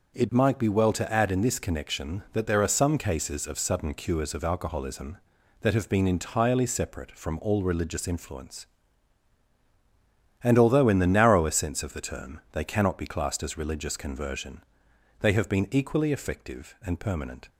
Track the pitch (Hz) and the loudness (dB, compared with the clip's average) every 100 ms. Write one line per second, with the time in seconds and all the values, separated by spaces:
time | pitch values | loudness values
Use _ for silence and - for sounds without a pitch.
0 | _ - 113 120 135 135 110 101 110 - | _ -2 2 4 4 4 2 4 4 2
1 | 113 110 101 92 120 - - 78 73 - | 0 0 2 2 0 -2 -4 -4 -4 -8
2 | 69 95 - 113 110 104 101 - 143 151 | -6 -8 -6 -6 0 2 2 2 2 2
3 | - 80 - 73 - 71 - 90 80 71 | 0 -2 -4 -8 -8 -6 -4 -2 -4 -6
4 | - 80 76 78 85 90 78 78 67 - | -2 -2 -2 -4 -4 -4 -4 -6 -8 -10
5 | 71 87 _ _ _ _ 110 110 - 98 | -12 -14 _ _ _ _ 0 0 0 2
6 | 95 90 - 117 117 127 123 - 82 - | 2 0 -2 0 2 2 0 -2 -4 -6
7 | 67 - 82 80 107 104 92 85 80 90 | -16 -10 -6 -4 0 0 0 -2 -2 -4
8 | - 87 - 67 67 - - _ _ _ | -4 -6 -8 -16 -14 -18 -20 _ _ _
9 | _ _ _ _ _ _ _ _ _ _ | _ _ _ _ _ _ _ _ _ _
10 | _ _ _ _ 120 120 117 139 123 98 | _ _ _ _ 4 6 8 6 6 6
11 | 90 101 117 95 78 - 78 67 - - | 6 8 8 6 4 0 -4 -6 -8 -10
12 | - 69 - 76 _ 78 78 110 98 - | -10 -10 -12 -16 _ -8 -4 0 0 0
13 | 73 - 71 - 76 - 78 76 78 - | -8 -4 -4 -4 -8 -6 -6 -6 -6 -8
14 | 73 67 71 67 - 71 _ _ _ _ | -8 -6 -6 -8 -10 -16 _ _ _ _
15 | _ _ 110 104 98 98 98 135 135 156 | _ _ 0 2 0 0 2 -2 0 -2
16 | 151 139 - 73 - 64 - - - - | -2 -2 -6 -10 -10 -14 -14 -14 -8 -6
17 | 110 85 65 64 - | -4 -4 -6 -12 -18